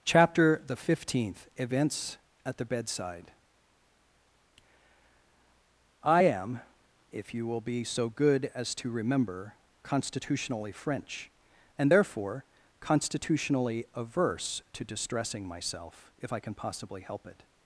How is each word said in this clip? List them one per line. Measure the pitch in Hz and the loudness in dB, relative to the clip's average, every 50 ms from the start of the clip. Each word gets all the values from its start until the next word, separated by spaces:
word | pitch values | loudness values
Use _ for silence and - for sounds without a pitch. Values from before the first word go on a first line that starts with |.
| _ | _
CHAPTER | - - 165 170 165 - 170 165 160 156 - - | 6 8 8 8 8 8 6 6 6 6 4 -2
THE | - 123 | -8 -8
FIFTEENTH | - - - 165 - - - - 127 113 101 87 - - - _ | -4 2 0 0 0 0 -2 0 0 0 -2 -4 -10 -16 -16 _
Events | - 131 117 127 135 151 160 - - - - - - _ _ _ _ _ | -8 -4 -2 2 2 2 2 0 -2 -8 -10 -12 -14 _ _ _ _ _
at | 135 123 | -10 -6
the | - 123 | -6 -4
Bedside | 117 127 117 113 110 - - 95 90 87 87 87 - - _ _ _ _ _ _ _ _ _ _ _ _ _ _ _ _ _ _ _ _ _ _ _ _ - _ _ _ _ _ _ _ _ _ _ _ _ _ _ _ _ _ _ _ _ _ _ _ _ _ _ _ _ - | -4 -2 -4 -4 -6 -6 -6 -6 -8 -8 -10 -14 -18 -20 _ _ _ _ _ _ _ _ _ _ _ _ _ _ _ _ _ _ _ _ _ _ _ _ -20 _ _ _ _ _ _ _ _ _ _ _ _ _ _ _ _ _ _ _ _ _ _ _ _ _ _ _ _ 2
I | 147 160 175 | 4 6 8
AM, | 190 165 117 92 92 110 123 113 - - _ _ _ _ _ _ _ _ | 6 6 4 2 -4 -6 -8 -8 -10 -18 _ _ _ _ _ _ _ _
if | - 113 104 - - | -12 -12 -10 -8 -6
you | 117 117 | -4 -4
will | 117 117 117 | -2 -4 -4
be | 110 127 120 120 117 | -4 -4 -4 -4 -4
so | - - 127 117 117 | -4 -2 -2 -2 -2
good | 113 - 147 147 139 131 139 - - | 0 4 4 4 4 4 0 -4 -6
as | 127 120 - - | -6 -6 -6 -6
to | - - 123 | -6 -6 -4
remember, | 117 117 107 117 139 135 123 98 90 90 98 107 - _ _ _ _ _ - | -4 -2 0 2 2 2 2 0 -4 -10 -12 -14 -16 _ _ _ _ _ -6
constitutionally | - 143 135 - - - 135 - - 147 131 - - 127 110 107 104 | -2 -2 -2 -2 -2 -8 -8 -4 -4 -4 -4 -2 -6 -6 -6 -6 -8
French | 95 - - 156 139 123 - - - - - - _ _ _ _ _ _ _ _ _ | -10 -8 -4 -4 -4 -4 -6 -10 -12 -12 -12 -16 _ _ _ _ _ _ _ _ _
and, | - 143 143 | 2 6 8
therefore, | 170 202 196 - - 113 101 98 107 135 - _ _ _ _ _ _ _ | 8 8 6 4 0 -6 -6 -4 -6 -8 -10 _ _ _ _ _ _ _
constitutionally | - - 156 147 - - - - - - 160 143 - - 143 131 123 120 113 117 117 _ _ | 0 2 2 2 2 0 -4 -4 0 2 0 0 2 2 2 2 2 0 -2 -4 -6 _ _
averse | 120 117 113 - 175 180 123 85 - - - - - _ _ - | -8 -8 -4 0 0 0 0 0 -2 -6 -8 -8 -10 _ _ -12
to | - 117 | -12 -10
distressing | - 110 - - - 127 117 117 - - 107 98 90 | -10 -8 -8 -6 -4 -4 -4 -4 -4 -6 -8 -8 -10
myself, | 85 87 - - - 85 85 80 - - - - _ _ | -10 -8 -8 -8 -8 -8 -14 -16 -18 -20 -20 -20 _ _
if | - - | -8 -6
I | 123 107 | -6 -6
can | - 110 | -6 -8
possibly | 104 - - 110 95 - - 101 101 95 | -10 -6 -6 -8 -8 -8 -10 -10 -10 -12
help | 92 - 104 - _ | -10 -10 -12 -12 _
it. | 92 90 - - _ _ _ _ | -16 -20 -20 -20 _ _ _ _